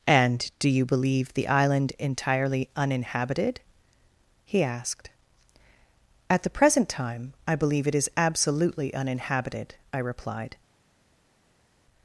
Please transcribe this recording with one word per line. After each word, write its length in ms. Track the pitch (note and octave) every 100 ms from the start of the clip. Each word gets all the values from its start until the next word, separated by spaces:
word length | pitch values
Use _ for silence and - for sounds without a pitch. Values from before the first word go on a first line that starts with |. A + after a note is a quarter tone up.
| -
"And 440 | C#3+ B2 A#2+ - _
do 100 | C#3+
you 160 | C3
believe 480 | B2+ C3 C3+ C3 B2+
the 140 | - -
island 460 | C#3 C#3+ C#3 C3+ -
entirely 680 | C#3 B2+ - C3 C3+ C3 C3
uninhabited?" 840 | - C#3 C3 A#2+ B2 B2 C#3 A3 B3+ _ _ _ _ _ _ _ _
he 180 | _ G3
asked. 460 | C#3 A#2+ A#2+ - - _ _ _ _ _ _ _ _ _ _ _ _
"At 140 | F3+
the 60 | -
present 400 | - D4 D4 G3+
time 440 | - B2 A#2 B2+ - -
I 80 |
believe 320 | D#3 D3+ D3 C#3+
it 80 |
is 140 | C#3+ C3 -
absolutely 760 | E3 D#3+ - D3 E3+ - C3+
uninhabited," 840 | C3+ C3+ B2+ - C3 B2 A2 - - _
I 60 | C3+
replied. 560 | B2 A#2+ - A2 A2+ - _ _ _ _ _ _ _ _ _ _ _ _ _ _